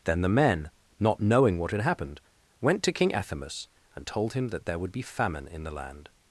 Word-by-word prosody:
Then 80 +2 +1
the 90 - +2
men, 95 - +4 0.3
not 110 +1 +3
knowing 115 -2 +5
what 85 0 -3
had - - -1
happened, 70 +1 -2 0.4
went - - +3
to 185 - +4
King 185 +2 +2
Athamas 80 -9 -6 0.3
and - - -14
told 110 +2 -3
him 130 -2 -2
that - - -8
there 85 -1 -3
would 90 0 -5
be 125 - -6
famine 80 - -3
in 80 -1 -12
the 80 - -8
land. 70 0 -12
90 Hz, 220 wpm, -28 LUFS, 80-115 Hz, 0.4 s, knowing